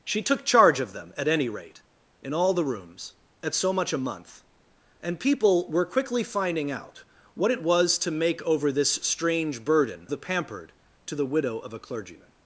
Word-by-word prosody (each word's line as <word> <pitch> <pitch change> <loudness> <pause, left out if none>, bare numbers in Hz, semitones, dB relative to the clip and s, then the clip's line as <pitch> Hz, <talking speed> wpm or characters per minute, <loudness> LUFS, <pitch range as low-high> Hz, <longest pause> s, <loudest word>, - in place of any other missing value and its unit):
She 215 - -1
took 275 +3 0
charge 225 - +8
of 120 -7 -5
them, 85 -2 -13
at 140 - -4
any 155 -5 +2
rate, - - -13 0.4
in 135 - -7
all 180 +4 +2
the 175 -3 0
rooms, 95 -10 -8 0.3
at - - -2
so 185 - +2
much 185 -1 -1
a - - -1
month, 130 - -8 0.6
and 175 -1 -6
people 210 -10 +3
were 175 +3 +2
quickly 245 +4 -1
finding 175 -9 -2
out 130 - -11 0.3
what 205 +7 +1
it 250 - -3
was 175 +1 +4
to 175 0 -2
make 165 +1 -1
over 150 -3 +1
this 140 0 +3
strange 160 -7 0
burden 155 -1 +1
the 145 - -4
pampered 180 -2 -5 0.3
to - - -7
the 145 -1 -1
widow 130 -5 -2
of - - -13
a - - -10
clergyman. - - -12
165 Hz, 195 wpm, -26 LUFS, 145-185 Hz, 0.6 s, charge